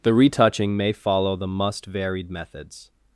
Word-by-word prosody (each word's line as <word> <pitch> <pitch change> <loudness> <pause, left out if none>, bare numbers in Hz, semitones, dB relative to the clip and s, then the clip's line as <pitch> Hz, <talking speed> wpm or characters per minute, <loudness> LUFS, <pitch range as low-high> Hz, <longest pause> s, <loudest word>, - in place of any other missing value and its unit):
The 115 - +4
retouching 115 -5 +4
may 100 +1 0
follow 95 -2 -1
the 95 +1 -7
must 100 +2 -4
varied 95 -2 -6
methods. 85 -1 -14
100 Hz, 150 wpm, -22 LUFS, 95-105 Hz, -, The